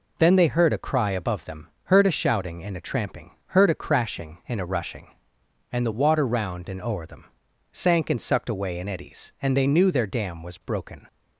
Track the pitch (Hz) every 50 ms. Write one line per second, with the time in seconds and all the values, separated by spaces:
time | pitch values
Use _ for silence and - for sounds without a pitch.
0 | _ _ _ _ 156 170 190 185 175 143 110 160 175 151 113 98 - - - 127
1 | 110 101 95 92 85 - 110 90 - - 80 78 76 _ _ _ _ - 185 196
2 | 196 190 165 - - 147 117 101 85 87 82 87 82 104 95 85 - - - 123
3 | 107 98 - - 76 - - _ _ _ - 185 202 180 151 _ - - 147 127
4 | 117 - - - 85 78 80 - _ - 120 104 92 87 95 87 82 - - 76
5 | - - _ _ _ _ _ _ _ _ _ _ _ _ - 123 120 117 107 110
6 | 139 151 160 156 143 120 117 113 104 92 90 90 85 - 92 95 82 120 110 87
7 | 80 - - - - - _ _ _ _ _ _ _ _ _ - - 180 175 165
8 | 160 - 147 117 - - 143 120 _ 120 107 95 98 95 87 87 92 101 98 87
9 | 85 - - - - - _ _ - 135 135 135 135 139 143 165 190 190 139 135
10 | 113 98 - 117 104 92 85 82 82 87 87 - _ - 110 98 - - 82 78
11 | - - _ _ _ _ _